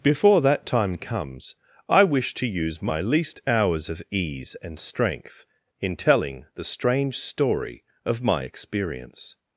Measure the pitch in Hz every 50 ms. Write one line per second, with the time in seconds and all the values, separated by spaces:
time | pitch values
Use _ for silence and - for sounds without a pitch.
0 | - 143 151 - - 208 208 175 135 - 151 - - - - 117 104 95 90 -
1 | - - 120 101 78 69 65 64 - - - _ _ _ _ _ _ - 160 180
2 | 202 180 147 135 123 - - - 131 120 95 87 80 80 78 - 95 107 78 80
3 | 90 110 143 165 165 - - - _ 139 120 113 107 95 85 80 78 - 82 87
4 | - _ 101 98 87 78 71 67 64 - - - - 87 80 78 - - - -
5 | 120 98 76 - - - - - - _ _ _ _ _ _ _ - 92 90 -
6 | - 151 143 120 82 69 67 65 - _ _ 82 82 - - - - 123 127 139
7 | 139 139 127 - - - - - 143 127 101 69 62 57 60 58 _ _ _ _
8 | _ - 117 117 123 117 87 71 65 64 - - - _ - 104 98 85 69 64
9 | 62 60 - - - - - _ _ _ _